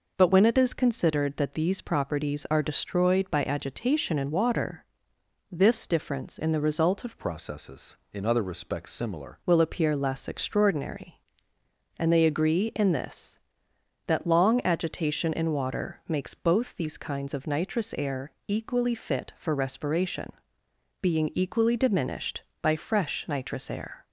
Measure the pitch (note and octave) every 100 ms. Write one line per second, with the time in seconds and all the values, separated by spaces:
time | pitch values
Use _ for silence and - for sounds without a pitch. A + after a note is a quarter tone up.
0 | _ - F3+ F#3+ A3 B3 B3+ - B3 -
1 | E3 D3 C#3+ - C#3+ - E3 F#3+ - D#3
2 | C#3 D3 C#3+ D3 - D#3 D3+ - - F3
3 | F3+ F#3+ F#3 D3 - D3 C#3+ - B3 D4+
4 | - D3+ C#3 D#3 A#3+ F#3 A#2 - _ _
5 | _ _ _ _ _ E3+ G3 - - D#3+
6 | - C3+ C3 - D#3+ D#3+ D3+ D3+ E3+ G3
7 | A#3+ - F#2 E2 - D2+ - C2+ - -
8 | _ G2+ G2+ A#2+ F#2+ E2+ - F2 - -
9 | A#2 E2 C2+ - - E3+ D#3+ - D#3 D3
10 | C#3 C3 - - - G#3 G#3 D#3 C3 -
11 | - _ _ _ _ _ _ _ _ -
12 | E3 E3 D#3+ D3+ D#3 E3 G#3+ - G3+ D3+
13 | - - - - _ _ _ _ _ _
14 | - B3 E3+ E3 G3 B3 G3 E3 D#3+ -
15 | D3+ D3+ E3 - E3 D3 C3 B2+ C#3+ -
16 | - D3+ - - E3+ F#3+ A#3+ - D#3 -
17 | - C#3+ C#3 C#3 D3+ D3 F3+ A#3+ G#3 -
18 | C#3+ C3 C#3 _ - G#3 A3 B3 A#3+ A#3+
19 | - C3 - - - C#3+ C3+ - D3 E3
20 | F#3 - G1+ - _ _ _ _ _ _
21 | F#3 D#3+ D3+ F#3 F#3 A#3 A3+ A#3 B3+ G3
22 | B2+ D#2+ - - _ _ D#3 D#3 - G#3+
23 | D#3+ - - C#3+ B2+ B2+ - A2+ - -
24 | _